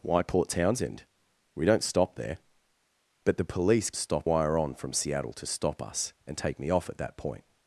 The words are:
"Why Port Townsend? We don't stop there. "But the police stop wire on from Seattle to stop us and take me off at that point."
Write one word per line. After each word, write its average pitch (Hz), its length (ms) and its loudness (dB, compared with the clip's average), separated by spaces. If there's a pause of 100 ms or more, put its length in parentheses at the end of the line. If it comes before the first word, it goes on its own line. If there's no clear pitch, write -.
"Why 87 220 2
Port - 260 2
Townsend? 87 560 0 (500)
We 76 100 -2
don't 92 180 6
stop - 320 2
there. 60 220 -6 (880)
"But 98 120 4
the 92 80 0
police 104 480 2
stop - 360 -2
wire 80 340 2
on 73 160 0
from 65 200 -8
Seattle 69 400 -2
to - 120 -12
stop - 360 -4
us - 320 -6 (120)
and 71 120 -8
take - 220 -4
me 71 100 -4
off 90 180 2
at - 100 -12
that - 200 -8
point." 62 260 -8 (220)